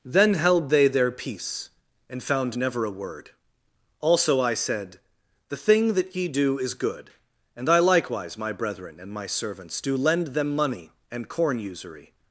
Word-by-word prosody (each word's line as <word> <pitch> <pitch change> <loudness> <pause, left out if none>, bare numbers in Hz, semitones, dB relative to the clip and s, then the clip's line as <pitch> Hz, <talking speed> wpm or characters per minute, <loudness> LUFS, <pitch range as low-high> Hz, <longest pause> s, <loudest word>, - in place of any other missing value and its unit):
"Then 195 +11 +5
held 175 -4 +3
they 145 -2 +7
their 130 -2 +2
peace, 125 - -7 0.4
and 125 0 -9
found 130 -4 -1
never 125 -2 -2
a 105 - -4
word. 100 0 -11 0.7
"Also 160 -4 +4
I 120 -2 +1
said, 95 -4 -3 0.5
The 140 - -6
thing 215 +7 +4
that 185 0 -1
ye 180 -1 -2
do 140 -1 0
is 130 -1 -3
good: - - -5 0.4
"And 125 +6 -6
I 170 +1 +7
likewise, 180 -9 +2
my 110 0 -4
brethren 100 -7 -7
and 95 +3 -14
my 105 -1 -8
servants, 95 -5 -5
do 135 -1 -2
lend 160 +4 +1
them 145 +1 -2
money 130 - -2 0.2
and 120 -1 -8
corn 155 -8 0
usury. 95 -5 -11
135 Hz, 170 wpm, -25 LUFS, 110-165 Hz, 0.7 s, they